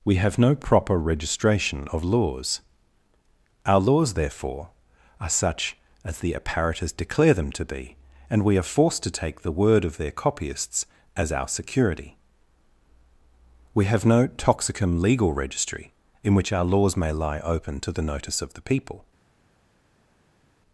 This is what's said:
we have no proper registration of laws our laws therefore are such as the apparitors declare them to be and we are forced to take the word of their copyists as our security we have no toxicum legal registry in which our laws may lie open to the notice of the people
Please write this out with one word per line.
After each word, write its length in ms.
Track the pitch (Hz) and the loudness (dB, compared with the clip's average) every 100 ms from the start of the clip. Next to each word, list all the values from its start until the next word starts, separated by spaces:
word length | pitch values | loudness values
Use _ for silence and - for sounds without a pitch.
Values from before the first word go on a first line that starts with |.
we 120 | 104 | 2
have 240 | 95 104 107 | 2 2 4
no 160 | 120 | 4
proper 420 | 147 - 107 - 92 | 4 4 4 4 -2
registration 880 | 78 80 78 - 110 104 - 69 71 | 0 -2 -4 0 2 2 -2 -6 -6
of 140 | 80 | -4
laws 560 | 87 117 90 65 64 - _ _ _ _ _ _ _ _ _ _ | 0 0 0 -4 -8 -10 _ _ _ _ _ _ _ _ _ _
our 160 | - 98 | 4 4
laws 320 | 98 147 151 | 6 4 2
therefore 560 | 87 71 - 69 67 78 _ _ _ _ _ | 0 -4 -4 -10 -10 -14 _ _ _ _ _
are 100 | 82 | -4
such 480 | - 92 85 - - _ _ | 0 -2 -2 -8 -10 _ _
as 140 | 98 82 | -12 -6
the 120 | 90 | -4
apparitors 640 | 73 - - 82 80 82 | -4 -6 -2 -2 -2 -8
declare 380 | - 82 - 160 | -8 -6 2 4
them 180 | 92 71 | 4 -2
to 120 | - | -6
be 320 | - 67 64 - - - - | -8 -8 -12 -20 -20 -20 -2
and 140 | 113 | 2
we 140 | 101 95 | 4 2
are 200 | 90 - | 2 2
forced 260 | 160 - | 2 0
to 80 | 98 | -6
take 300 | - 80 - | -6 -8 -6
the 100 | 90 | -6
word 320 | 80 104 110 | 2 4 4
of 140 | 87 - | 2 -6
their 140 | 76 | -8
copyists 760 | - 147 - 71 67 - - - _ _ - | -4 -4 -4 -10 -8 -8 -8 -8 _ _ -4
as 160 | 80 | -2
our 160 | 71 67 | -2 -4
security 680 | - - 135 113 76 73 _ _ _ _ _ _ _ _ _ _ _ _ _ _ _ _ | -8 -4 2 2 0 -10 _ _ _ _ _ _ _ _ _ _ _ _ _ _ _ _
we 120 | 107 | 0
have 200 | 98 113 | 2 2
no 240 | 117 117 127 | 4 4 2
toxicum 720 | - - - - - 95 85 | 0 0 2 -2 -2 0 2
legal 320 | 98 127 92 | 2 2 2
registry 600 | 69 67 - - - - _ _ _ | 0 -6 -6 -8 -8 -14 _ _ _
in 100 | 110 | 2
which 200 | 98 87 | 4 4
our 120 | 95 | 0
laws 300 | 87 98 98 | 2 4 2
may 160 | 92 80 | 2 -2
lie 280 | 78 78 76 | -2 -2 -4
open 420 | 85 82 - 69 | -2 -4 -4 -8
to 100 | - | -6
the 120 | 85 | -4
notice 380 | 78 71 - - | -4 -6 -6 -8
of 120 | 67 | -8
the 80 | - | -12
people 440 | - 131 - - _ _ _ _ _ _ _ _ _ _ _ _ _ _ _ _ _ | -4 -4 -4 -18 _ _ _ _ _ _ _ _ _ _ _ _ _ _ _ _ _